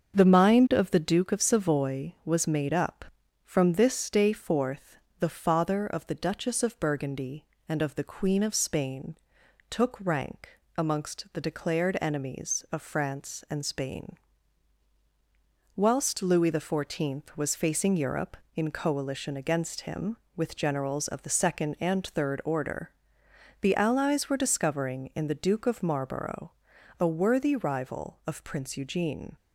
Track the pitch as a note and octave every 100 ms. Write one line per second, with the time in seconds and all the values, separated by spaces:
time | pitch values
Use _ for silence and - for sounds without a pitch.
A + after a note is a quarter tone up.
0 | _ G3 F#3 F#3 G3 A#3 B3+ - F#3+ F3+
1 | D#3 E3+ F#3 G3 - A3+ F#3 D3 C3+ C3+
2 | D#3 - - E3 - D3+ C#3+ D#3+ E3 _
3 | - _ _ _ _ F#3+ F3+ E3+ B3+ -
4 | - G#3 G#3 A3 - D3+ C3 C#3+ - -
5 | _ _ E3 - - D#3+ E3+ G3 G#3 E3
6 | - A3 E3+ G#3 - A#3 A#3 - D#3 D3
7 | C#3 C#3 C3 D3+ _ _ - D#3+ D3+ -
8 | - - F#3+ F#3+ G#3+ - - D#3+ C3 C3
9 | - - _ _ _ _ _ - B3+ -
10 | F#3 D3 - - - - _ - D#3+ D3+
11 | - - - - E3 - F3 E3 F3+ F#3
12 | D#3 D3 C3 - - - - D#3 - D#3
13 | C#3 C#3 - - - D3+ C#3+ - C3+ -
14 | - - _ _ _ _ _ _ _ _
15 | _ _ _ _ _ _ _ - G#3 B3+
16 | - - F#3 F3 E3 D#3 - D#3 C#3+ -
17 | D3+ C3+ - - D3 - E3 D3+ G3 F#3
18 | C3 C#3+ - - _ - D#3 - E3+ C#3
19 | C3+ C#3 - C#3 C3+ E3 E3 - - -
20 | F#3+ A#3 _ - D#3+ - D3+ C#3+ C#3 D3
21 | - C3+ C#3+ - F3+ - D3+ C#3+ E3+ F#3+
22 | F#3 - C#3 C#3 - D#3+ - - E3 _
23 | _ _ _ - - _ G3 - G#3+ C4
24 | C#4 C#4+ - C4+ C4 - D#3+ D3 C3 C3
25 | C3 - D3+ C#3+ F#3 A3 - A3+ E3+ C#3+
26 | C3 - - - - _ _ - - -
27 | E3+ D#3+ G3 C4 C#4+ C#4 D#3 C3+ C3 -
28 | - - - - - D3+ C3 - C3+ F3+
29 | E3 E2 - - _